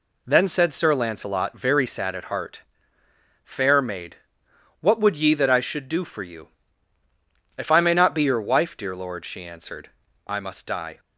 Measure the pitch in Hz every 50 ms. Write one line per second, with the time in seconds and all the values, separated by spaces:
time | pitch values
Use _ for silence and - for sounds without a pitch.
0 | _ _ _ _ _ 123 139 160 190 190 - - 175 165 - - - 160 151 131
1 | 120 113 110 - - 101 98 92 95 - - 107 - 127 143 147 131 120 - -
2 | 98 95 90 92 - - 104 95 87 - - - _ _ _ _ _ _ _ _
3 | _ _ _ _ _ _ _ _ _ - - - 131 135 143 143 131 117 101 90
4 | 87 85 - _ _ _ _ _ _ _ _ _ _ _ _ _ - 180 233 226
5 | 214 208 165 147 156 151 156 143 143 131 131 123 123 - - 151 135 127 151 180
6 | 175 - - 110 95 87 85 80 76 _ _ _ _ _ _ _ _ _ _ _
7 | _ _ _ _ _ _ _ _ _ _ _ - 123 - 151 170 170 170 170 175
8 | 180 170 - 160 147 135 123 117 104 104 127 143 170 165 - - 104 95 92 92
9 | 92 90 87 87 85 - - 101 87 85 85 82 - - 85 76 - - _ _
10 | _ _ _ _ _ - 101 101 98 95 92 - - - 104 90 82 80 80 -
11 | _ _ _